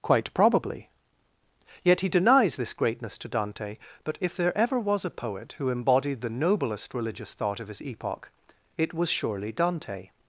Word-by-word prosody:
Quite - - +2
probably! - - +3 1.0
Yet 180 0 +6
he 190 - +1
denies 200 - +6
this 125 -3 -3
greatness 115 -5 -2
to - - -8
Dante, 105 -1 -4 0.3
but 155 - -4
if 180 -2 -1
there 175 -1 +1
ever 245 +4 +3
was 205 -3 0
a 180 - -3
poet 105 -5 -8
who 135 -2 -1
embodied 130 +1 +2
the 120 - -3
noblest 130 - -1
religious 115 -3 -5
thought 105 0 -3
of 110 - -9
his 105 -1 -9
epoch 130 -6 -7 0.5
it 160 +1 0
was 170 0 0
surely 105 0 0
Dante! 110 - -2
130 Hz, 170 wpm, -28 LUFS, 110-175 Hz, 1.0 s, Yet